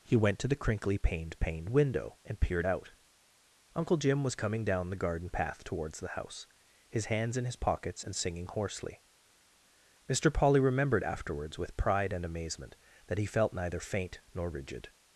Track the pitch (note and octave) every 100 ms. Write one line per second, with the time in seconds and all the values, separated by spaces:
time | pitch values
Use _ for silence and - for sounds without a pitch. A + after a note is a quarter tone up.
0 | - A#2+ G#2 F#2+ B2 C#3+ - G#2+ G2+ G2
1 | - E2+ D#2+ - - D#2+ E2+ C3 C#3+ F#2
2 | A1 - - A2 - F2 F2+ F2 - -
3 | _ _ _ _ _ _ _ - E3 E3
4 | C#3 C#3 C3+ - G#2 A2 G#2+ F#2 F2+ F#2+
5 | F2 E2+ F2 - D#2+ - - E2+ D#2 -
6 | F#2 - - - - _ _ _ _ A2+
7 | G#2+ A2 A#2 B2 B2+ - - E2 F#2+ -
8 | - F#2+ F#2 E2+ F2+ G#2+ G2+ - - -
9 | _ _ _ _ _ _ _ _ _ _
10 | - C3 D#3 - C#3+ C#3 C3 C3 C#3 G#2+
11 | - - - D2 D#2 - F2 - A2+ G2
12 | G2 F#2 F2 E2 E2 - B1+ - _ -
13 | - G#2 G2+ A2+ A2 F2+ F2 E2+ - G2+
14 | F2+ - _ F#2 F2 D2+ C2+ B1+ - _
15 | _